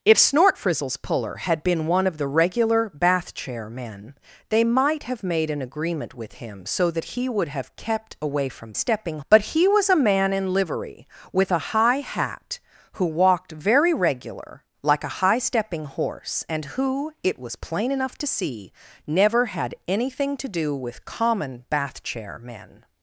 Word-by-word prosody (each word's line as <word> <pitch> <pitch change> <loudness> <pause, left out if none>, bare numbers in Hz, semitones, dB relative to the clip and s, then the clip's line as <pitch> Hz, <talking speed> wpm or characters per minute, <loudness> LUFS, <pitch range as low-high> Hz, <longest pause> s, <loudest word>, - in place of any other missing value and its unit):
If 440 +2 +8
Snortfrizzle's 340 +7 +5
puller - - -3
had 165 -3 -1
been 170 -2 0
one 185 +3 +2
of 175 -5 -2
the 145 - -2
regular 225 +10 +2
bath 175 +2 +1
chair 115 -4 -7
men 115 0 -11 0.3
they 225 +1 +4
might 265 +6 +2
have 250 -2 -5
made 165 -5 -1
an 145 -1 -4
agreement 155 +5 -5
with 115 -3 -10
him 100 -6 -12
so 175 - +1
that 165 -1 -5
he 250 +1 -2
would 200 -10 -1
have 140 -3 -7
kept 220 0 -5
away 145 -2 -2
from 115 -3 -14
stepping; 200 - -1
but 215 +6 +6
he 350 +4 +6
was 405 -1 +4
a 375 - +7
man 195 - +3
in 190 -1 -1
livery, 195 -4 -3 0.2
with 190 +1 +2
a 170 +2 -1
high 240 +5 +4
hat, - - -5 0.3
who 185 - -1
walked 180 +2 +3
very 230 - +4
regular, 165 - -3 0.2
like 145 0 +3
a - - -6
high 190 +6 +4
stepping 210 -11 -1
horse, 135 - -4
and 155 -2 -4
who, 270 +3 -1
it 185 - 0
was 120 -2 -8
plain 205 +10 -3
enough 265 -2 -2
to 290 - -4
see, 115 - -3 0.3
never 210 +9 +4
had 180 -7 -5
anything 260 +8 -1
to 270 0 -7
do 155 -6 -2
with 125 -2 -8
common 155 - -2
bath 140 -2 -2
chair 110 -4 -7
men. 120 -2 -15
185 Hz, 175 wpm, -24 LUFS, 145-235 Hz, 0.3 s, If